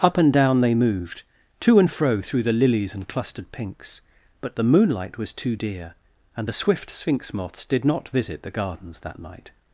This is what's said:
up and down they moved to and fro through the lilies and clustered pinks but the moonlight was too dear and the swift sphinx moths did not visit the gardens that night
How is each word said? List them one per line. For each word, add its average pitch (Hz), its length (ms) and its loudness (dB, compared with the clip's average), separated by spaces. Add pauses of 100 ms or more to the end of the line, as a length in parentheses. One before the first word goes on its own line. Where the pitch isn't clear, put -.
up 180 160 2
and 156 160 6
down 131 280 4
they 120 140 4
moved 107 480 0 (380)
to 233 180 6
and 185 100 6
fro 123 320 0
through 120 220 -2
the 113 100 2
lilies 113 400 2
and 95 140 -10
clustered - 440 -10
pinks - 500 -12 (400)
but - 140 -8
the 117 80 -2
moonlight 127 540 4
was 110 140 -6
too 120 240 -4
dear 95 420 -8 (440)
and 107 80 -4
the 107 80 -6
swift - 380 -2
sphinx - 440 -4
moths 92 320 -8
did 123 200 0
not 151 240 0
visit 113 340 -4
the - 80 -10
gardens 90 480 -8
that - 200 -12
night 85 320 -18 (240)